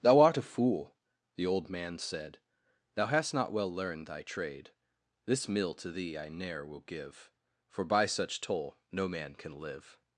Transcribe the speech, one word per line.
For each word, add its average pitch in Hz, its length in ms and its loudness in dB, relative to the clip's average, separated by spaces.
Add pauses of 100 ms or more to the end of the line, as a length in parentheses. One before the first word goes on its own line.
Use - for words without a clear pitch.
'Thou 127 160 10
art 151 180 8
a 131 40 2
fool!' 113 540 0 (400)
the 87 100 0
old 90 240 2
man 87 300 -6
said, 78 400 -8 (560)
'Thou 107 100 2
hast 151 280 0
not 131 180 0
well 101 200 0
learned 87 360 -4
thy 76 160 -10
trade; 73 480 -8 (540)
This 131 220 0
mill 101 280 0
to - 160 -10
thee 85 280 -6
I 76 120 -8
ne'er 82 360 -8
will 73 160 -12
give, 71 500 -12 (360)
For - 160 -4
by 104 220 4
such - 360 -4
toll 78 360 -4 (140)
no 95 180 0
man 76 260 -6
can 76 240 -12
live. 71 400 -12 (180)